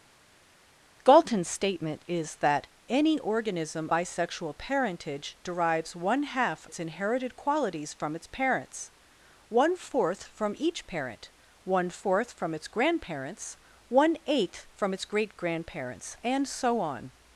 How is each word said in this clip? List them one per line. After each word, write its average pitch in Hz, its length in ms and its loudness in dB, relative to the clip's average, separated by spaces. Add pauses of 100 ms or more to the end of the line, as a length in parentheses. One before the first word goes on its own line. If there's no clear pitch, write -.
(1040)
Galton's 254 440 8
statement 160 600 -4
is 165 280 -4
that 147 320 2 (200)
"any 302 340 4
organism 180 680 -2
bisexual 170 680 -2
parentage 185 880 -4
derives 165 500 0
one 202 300 0
half 247 460 -2
its - 140 -14
inherited 202 580 -4
qualities 196 560 -2
from 156 220 -6
its 165 100 -10
parents 233 680 -4 (580)
(one 302 280 4
fourth 196 460 0
from 208 340 -6
each - 300 -2
parent), 131 420 -8 (340)
one 180 280 0
fourth 202 420 0
from 160 220 -4
its - 140 -10
grandparents, 202 880 -2 (320)
one 294 360 6
eighth 247 480 0
from 190 220 -2
its - 100 -10
great 208 320 -4
grandparents, 165 840 -8
and 262 260 -2
so 240 300 0
on. 139 320 -4 (240)